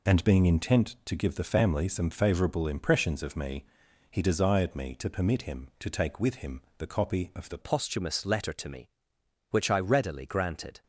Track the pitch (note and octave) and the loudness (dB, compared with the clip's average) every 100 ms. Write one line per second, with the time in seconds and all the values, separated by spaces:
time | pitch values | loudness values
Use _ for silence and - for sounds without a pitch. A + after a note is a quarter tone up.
0 | - F#2 - F#2+ F2+ E2 - B2 G#2+ - | 4 4 6 6 8 4 4 2 2 -4
1 | - E2 G2 - E2+ - A2 D2 F2+ - | -8 -2 -2 -2 0 2 2 2 -2 -2
2 | E2+ - G#2 F2 F2+ E2+ D#2+ D2 - E3 | -4 2 2 2 0 0 -4 -2 0 2
3 | F2 D2 D2 - C#2 C2+ _ _ _ _ | 0 -4 -6 -6 -6 -8 _ _ _ _
4 | _ - F#2 E2+ F#2+ G2+ F2+ C#2 C2 B1 | _ -2 0 2 2 4 2 -4 -8 -8
5 | G2 - F#2 A#2+ - C2 C2 _ - - | -8 -2 0 0 -4 -10 -12 _ -10 -4
6 | D#2+ - B2 B2+ C#2+ C2 _ _ E2 - | -4 0 -4 -2 -10 -12 _ _ -6 -4
7 | G2+ F#2 F2+ - - E2+ - D3 - G#2+ | -2 -2 -4 -10 -12 -14 -4 -4 -4 -6
8 | F2 - G2 G#2+ - D2+ D2 C2 B1 _ | -4 -6 -2 -4 -4 -8 -12 -12 -16 _
9 | _ _ _ _ _ A2 - G2 F#2 C#3 | _ _ _ _ _ -2 2 0 2 0
10 | G2+ C#2 C2+ F#2+ F2+ D#2 C#2 - | 0 -8 -4 -2 -2 -6 -12 -16